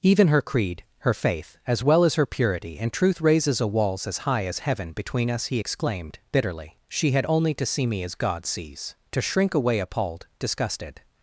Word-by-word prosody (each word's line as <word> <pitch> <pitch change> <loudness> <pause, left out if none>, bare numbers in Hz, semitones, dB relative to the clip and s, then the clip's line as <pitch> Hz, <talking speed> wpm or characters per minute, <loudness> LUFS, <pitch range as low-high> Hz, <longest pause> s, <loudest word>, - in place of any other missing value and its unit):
"Even 195 -1 +7
her 150 -1 +6
creed, 100 -12 -2 0.2
her - - +2
faith, - - -3
as 120 -1 +1
well 155 +5 +7
as 165 - +4
her 150 - +4
purity 95 -11 -2
and 115 +1 -2
truth, 185 +4 +2
raises 155 -5 +4
a 115 - +2
walls 100 -3 0
as - - -3
high 130 -8 0
as 90 - -3
heaven 105 - -3
between 120 +6 -2
us," 120 -1 -2
he 125 - -1
exclaimed, 95 -6 -4
bitterly. 80 -2 -2
"She 155 -4 +1
had 135 0 +2
only 160 0 +3
to 135 - -3
see 130 +3 0
me 105 -6 -2
as 90 -1 -6
God 85 0 -3
sees, 75 -5 -5 0.2
to - - 0
shrink 190 0 +1
away 120 -7 +2
appalled, 90 -2 -5
disgusted. - - -4
120 Hz, 205 wpm, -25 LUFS, 95-150 Hz, 0.2 s, Even